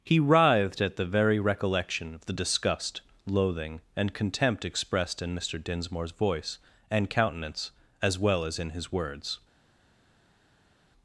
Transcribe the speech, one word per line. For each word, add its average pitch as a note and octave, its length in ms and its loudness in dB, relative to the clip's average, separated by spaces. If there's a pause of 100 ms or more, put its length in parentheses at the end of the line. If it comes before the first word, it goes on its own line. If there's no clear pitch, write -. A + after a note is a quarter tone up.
He E3 160 4
writhed C#3+ 640 6
at F#2+ 140 0
the F#2+ 100 0
very G#2+ 340 4
recollection F#2+ 760 0
of D#2+ 100 -18
the G2 80 -6
disgust, - 680 -2 (240)
loathing, F2 560 0 (140)
and G2+ 180 0
contempt A2 500 0
expressed - 580 -4
in F2 120 -4
Mister E2+ 240 -6
Dinsmore's E2+ 560 -6
voice F2+ 440 -2 (320)
and G#2 200 0
countenance D#2+ 640 -4 (300)
as F#2+ 160 0
well F#2+ 280 2
as E2 120 -6
in E2 120 -6
his E2 220 -8
words. D2+ 480 -6 (1700)